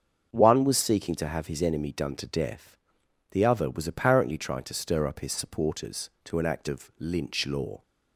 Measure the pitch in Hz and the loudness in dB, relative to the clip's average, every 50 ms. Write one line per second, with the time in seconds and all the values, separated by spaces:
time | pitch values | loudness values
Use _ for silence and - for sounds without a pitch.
0 | _ _ _ _ _ _ - 113 110 110 120 135 135 139 131 - - - 110 98 | _ _ _ _ _ _ 4 8 8 8 8 8 6 4 2 2 2 2 2 2
1 | - - 85 - 82 76 80 80 78 - 82 73 87 82 80 73 73 73 69 - | 2 -2 -4 -4 -4 -4 -4 -4 -4 -4 -2 0 0 0 0 0 -2 -4 -4 -4
2 | 76 71 67 - - - - 82 78 58 53 - - - _ _ _ _ _ _ | -4 -4 -4 -8 -10 -6 -2 -2 -2 -2 -6 -12 -18 -20 _ _ _ _ _ _
3 | _ _ _ _ _ _ - 95 104 120 123 104 80 65 64 82 78 82 82 - | _ _ _ _ _ _ 0 2 4 4 4 2 0 -4 -4 -4 -6 -6 -6 2
4 | - 127 131 131 - 64 80 73 - - 69 65 - - - - - - 87 78 | 4 6 6 6 4 2 -4 -6 -6 -6 -6 -6 -6 -8 -10 -10 -4 -2 0 0
5 | 76 71 - - - 67 - - - _ - - 80 78 78 - - 53 - - | 0 -2 -4 -6 -8 -6 -6 -8 -8 _ -4 -2 -2 -2 -2 -4 -10 -10 -10 -12
6 | - - _ _ _ - - 82 82 82 71 - _ - 69 64 - - _ _ | -12 -12 _ _ _ -4 -2 0 0 0 -2 -2 _ -6 -6 -6 -10 -20 _ _
7 | 76 82 87 85 73 - - - - 69 69 69 64 52 50 - _ _ _ _ | -6 -2 -2 -2 -2 -2 -4 -6 -4 -2 -2 -4 -4 -6 -8 -14 _ _ _ _
8 | _ _ _ | _ _ _